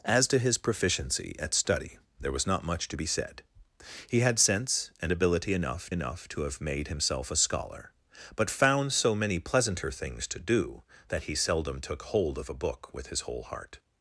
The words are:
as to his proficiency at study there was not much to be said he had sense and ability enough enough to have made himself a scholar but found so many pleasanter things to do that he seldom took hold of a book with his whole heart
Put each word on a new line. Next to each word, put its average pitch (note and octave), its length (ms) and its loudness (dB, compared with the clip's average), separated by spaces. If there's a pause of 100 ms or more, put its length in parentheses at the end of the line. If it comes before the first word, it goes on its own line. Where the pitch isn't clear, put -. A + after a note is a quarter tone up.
as B2 240 6
to C3 120 4
his A#2+ 180 2
proficiency - 800 0
at - 140 -4
study - 440 0 (220)
there C#2 120 -2
was C2+ 160 0
not F#2+ 160 2
much F2 240 -2
to - 100 -6
be - 80 -2
said - 380 -4 (640)
he A#2+ 100 4
had A#2+ 200 4
sense - 520 2 (100)
and E2 100 0
ability F2 420 4
enough E2+ 380 -2
enough D#2 400 -4
to D#2+ 120 -4
have C#2+ 180 -4
made C#2+ 280 -2
himself D2 420 -2
a - 60 -2
scholar - 560 -2 (440)
but A2 140 0
found C#3 420 4
so A2+ 220 4
many G#2 240 2
pleasanter F#2+ 520 0
things B1 380 -8
to - 100 -8
do F2+ 440 0 (260)
that - 160 -4
he D#2 100 -4
seldom D2+ 460 0
took - 240 -8
hold D#2+ 340 0
of D2+ 120 -8
a C2 40 -6
book C#2+ 380 -6
with - 160 -10
his - 140 -4
whole A#1+ 200 -6
heart - 380 -12 (220)